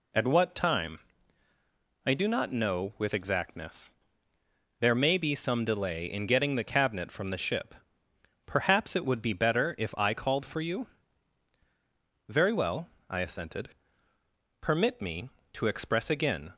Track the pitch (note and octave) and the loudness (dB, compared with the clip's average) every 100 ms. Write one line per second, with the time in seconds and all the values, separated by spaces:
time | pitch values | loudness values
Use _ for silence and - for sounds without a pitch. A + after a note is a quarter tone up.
0 | _ A2 A2+ D#3+ F3+ - F3 A#2+ D#2+ D#2+ | _ 0 4 4 2 0 0 0 -2 -8
1 | _ _ _ _ _ _ _ _ _ _ | _ _ _ _ _ _ _ _ _ _
2 | - C#3 G#3 A#3 B2 B2 A2 F2+ G2 - | -2 0 0 0 -2 0 0 0 -4 -2
3 | G#2 G#2 F#2 F#2 E2+ F2+ D#2+ - - _ | -2 -2 -2 -2 -2 -10 -12 -14 -18 _
4 | _ _ _ _ _ _ _ _ A#2+ A#2+ | _ _ _ _ _ _ _ _ 2 4
5 | D3 F#3 D#3 C#3+ - A#2+ A2+ G#2 F#2+ E2 | 2 2 0 -2 0 0 0 0 -2 -4
6 | F2 G2+ G#2 B2+ C#3+ C3 G#2+ C#3 C3+ G#2 | -4 -4 2 2 4 -2 0 2 2 0
7 | E2+ - G2 F#2 - A2 - - _ _ | -6 -6 -4 -4 -2 -4 -4 -18 _ _
8 | _ _ _ _ - - - G3 - F#3 | _ _ _ _ -2 0 4 4 2 -2
9 | C3 A#2+ A2+ F#2+ A2+ A#2 D3+ - A2 - | 0 0 0 2 4 4 0 -2 -4 0
10 | G#2 A2+ - C#3 C3+ D#3+ E3 G3 B3+ _ | 0 2 0 -2 -2 -4 -4 -4 -8 _
11 | _ _ _ _ _ _ _ _ _ _ | _ _ _ _ _ _ _ _ _ _
12 | _ _ - A2+ F#3+ A3 F2 G#2 E3+ _ | _ _ -2 2 2 2 0 -2 -6 _
13 | _ F#2 F2+ - E2 - - _ _ _ | _ -4 -4 -6 -6 -8 -8 _ _ _
14 | _ _ _ _ _ _ - D#3 A3 - | _ _ _ _ _ _ -2 2 0 -2
15 | F#2 E2 A#2+ _ _ - A2 - - A2+ | -6 -6 -10 _ _ -2 -2 -2 0 0
16 | - D3 D3 E2 D2+ | 0 -2 0 -2 -6